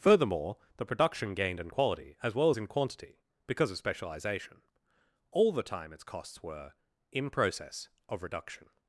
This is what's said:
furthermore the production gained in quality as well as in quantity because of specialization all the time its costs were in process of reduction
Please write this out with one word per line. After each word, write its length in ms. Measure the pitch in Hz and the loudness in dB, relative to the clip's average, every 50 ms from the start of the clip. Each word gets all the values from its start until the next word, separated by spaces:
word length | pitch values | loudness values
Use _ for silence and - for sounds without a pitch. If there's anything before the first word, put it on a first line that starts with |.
furthermore 560 | - 190 214 180 143 101 90 76 76 90 110 _ _ _ _ | 10 8 8 8 8 2 2 -2 -2 -6 -6 _ _ _ _
the 80 | - 117 | -10 -6
production 500 | - - - 156 165 - - 123 104 95 | -6 2 2 2 2 2 -2 -6 -4 0
gained 240 | 90 98 92 90 87 | 0 0 0 0 -4
in 100 | 85 | -8
quality 480 | 85 - - 139 117 87 - - - - _ - | -4 2 2 4 4 2 0 -4 -18 -14 _ -4
as 100 | 120 104 | -2 0
well 180 | 127 156 165 | 4 4 4
as 100 | 139 117 | 4 2
in 80 | 107 | -2
quantity 560 | 95 - 143 139 120 - - - - - _ _ _ _ _ _ | -4 -2 -2 -2 -2 -4 -10 -16 -18 -18 _ _ _ _ _ _
because 240 | - 123 - 160 107 | -6 0 2 2 0
of 80 | 92 82 | 0 -4
specialization 840 | - 101 95 - 95 85 78 78 - 104 101 92 - - - _ _ _ _ _ _ _ _ _ _ _ _ _ _ _ | -4 -4 -4 -4 -6 -8 -8 -6 -4 -4 -4 -4 -6 -10 -18 _ _ _ _ _ _ _ _ _ _ _ _ _ _ _
all 220 | - 175 220 226 | 2 4 4 4
the 100 | 180 127 | 4 0
time 280 | - - 104 87 80 78 | -2 -2 -6 -8 -8 -10
its 120 | 78 78 | -14 -16
costs 400 | - - - 87 80 - - - | -14 -10 -10 -10 -10 -12 -16 -12
were 300 | - 85 78 76 71 71 - _ _ _ _ _ _ _ - | -10 -10 -10 -10 -12 -16 -18 _ _ _ _ _ _ _ -4
in 160 | 131 139 139 | -4 -4 -2
process 580 | - 139 113 95 - - 87 - - - - - _ _ _ - | 0 0 0 0 0 -4 -12 -12 -12 -14 -14 -16 _ _ _ -8
of 120 | 117 92 | -8 -6
reduction 460 | 90 87 - 82 - - - - - _ _ _ _ | -6 -6 -8 -8 -8 -10 -16 -16 -18 _ _ _ _